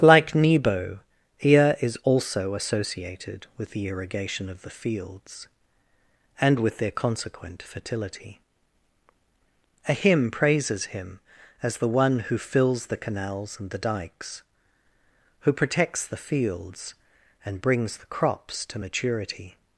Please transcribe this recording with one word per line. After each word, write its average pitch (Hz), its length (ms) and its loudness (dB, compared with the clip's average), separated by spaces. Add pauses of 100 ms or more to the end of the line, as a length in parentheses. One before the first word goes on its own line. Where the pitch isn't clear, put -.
Like 160 300 10
Nebo, 117 680 2 (440)
Ea 143 340 8
is 117 180 -2
also 104 580 0
associated 95 920 -6 (100)
with 107 140 -8
the 101 180 -4
irrigation 95 640 -6
of 92 140 -14
the - 80 -14
fields 95 760 -10 (920)
and 139 200 4
with 110 200 0
their 107 100 -2
consequent 104 720 -6
fertility. - 800 -10 (1500)
A 147 60 2
hymn 147 380 2
praises 147 540 0
him 92 340 -12 (420)
as 120 160 -2
the 123 100 0
one 131 300 4
who 113 220 -2
fills 127 480 0
the 107 100 -4
canals 98 600 -6
and 98 100 -8
the - 80 -8
dikes, 101 640 -6 (1000)
who 143 120 2
protects - 540 -2
the 113 100 -8
fields 90 760 -6 (500)
and 98 160 -8
brings 120 360 0
the - 100 -20
crops - 580 -4
to - 140 -10
maturity." 104 800 -6 (200)